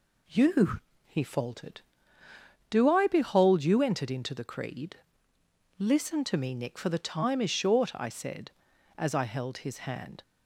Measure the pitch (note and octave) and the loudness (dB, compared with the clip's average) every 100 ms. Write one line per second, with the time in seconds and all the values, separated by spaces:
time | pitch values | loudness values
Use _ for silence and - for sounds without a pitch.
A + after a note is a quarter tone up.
0 | _ _ _ G3 D4 F#4 G3 - _ _ | _ _ _ 4 4 6 2 2 _ _
1 | _ - C3 - B2 A#2+ - - _ _ | _ -6 -2 -4 -4 -10 -16 -18 _ _
2 | _ _ - - - _ _ G#3+ B3+ F4+ | _ _ -20 -20 -20 _ _ 4 6 6
3 | G4 F4 B3 F#3+ F#3+ F#3 C#3+ A3 C#4 F3 | 4 2 4 6 6 6 4 2 2 -2
4 | B2+ C3 A#2 B2 A#2+ - A2+ - D#3+ - | -4 -6 -8 -10 -10 -8 -8 -8 -12 -14
5 | _ _ _ _ _ _ _ _ G3+ D4 | _ _ _ _ _ _ _ _ 0 0
6 | - D#4 C4 E3 C3 B2+ A#2+ - F#3 E3+ | 0 -4 -2 -2 -2 -6 -8 -4 -4 -4
7 | - D#3 A#3 C4+ G3+ - F#3+ A#3 B3 - | -4 -2 -2 0 -2 0 2 2 2 -4
8 | A#2+ - C3+ - - _ _ _ _ - | -10 -8 -10 -10 -14 _ _ _ _ -6
9 | D#3+ D3 A#2+ B2 B2 B2+ C#3+ - - B2 | -2 -2 -4 -6 -8 -8 -10 -10 -10 -10
10 | - - _ _ | -12 -18 _ _